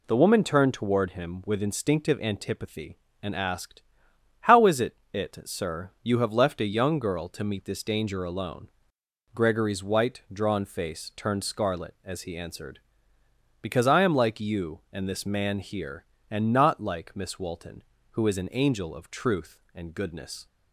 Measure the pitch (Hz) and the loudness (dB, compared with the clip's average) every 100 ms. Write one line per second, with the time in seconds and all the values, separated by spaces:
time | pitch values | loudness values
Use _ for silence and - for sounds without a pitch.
0 | - 113 180 226 - 143 135 - 104 98 | 0 4 6 6 4 4 4 2 0 2
1 | 92 90 85 92 92 101 104 - - 151 | 0 -4 -8 -8 -4 -2 -2 -2 0 0
2 | 151 123 110 101 - 110 - - 73 - | 0 -2 -2 -4 -6 -8 -8 -12 -14 -16
3 | _ _ 104 87 95 90 - - _ _ | _ _ -8 -4 -4 -4 -10 -20 _ _
4 | _ _ _ _ - 240 208 135 98 _ | _ _ _ _ 8 8 8 4 -2 _
5 | _ 104 87 - - - 92 80 92 _ | _ -6 -6 -10 -12 -6 -6 -6 -10 _
6 | 113 120 117 110 139 - 107 107 135 160 | 0 2 2 4 4 2 -2 0 2 0
7 | 110 87 85 - 104 98 - 95 - 107 | -2 -4 -8 -6 -4 -4 -6 -8 -4 -2
8 | 107 95 90 90 90 62 - _ _ _ | -2 -4 -4 -4 -6 -10 -18 _ _ _
9 | _ _ _ 120 113 113 107 95 98 110 | _ _ _ 2 2 4 0 -2 2 2
10 | 123 - _ 98 107 104 98 - 82 85 | 2 -4 _ -2 2 2 -2 -4 -6 -6
11 | - - 110 101 - - 104 90 80 _ | -14 -6 -2 -2 -4 -2 -2 -2 -8 _
12 | 98 90 - 85 85 - 71 - _ _ | -10 -10 -8 -10 -10 -10 -14 -14 _ _
13 | _ _ _ _ _ _ 107 131 120 160 | _ _ _ _ _ _ -2 0 4 4
14 | 190 143 117 - 107 104 85 82 _ 101 | 4 4 2 0 -4 -2 -4 -10 _ -8
15 | 95 95 101 101 101 101 95 101 73 76 | -6 -6 -4 -2 -2 -4 -6 -8 -8 -12
16 | _ _ _ 107 110 127 151 - 104 85 | _ _ _ -2 2 4 4 2 -6 -6
17 | - 98 92 - 90 82 - - _ _ | -8 -10 -10 -8 -8 -8 -14 -18 _ _
18 | _ - 110 98 90 123 143 110 82 78 | _ 0 0 0 -4 0 2 2 -4 -10
19 | - - 131 92 - - _ 87 85 80 | -14 -4 -2 -2 -4 -20 _ -14 -12 -6
20 | 98 80 - - - _ _ | -6 -8 -14 -16 -18 _ _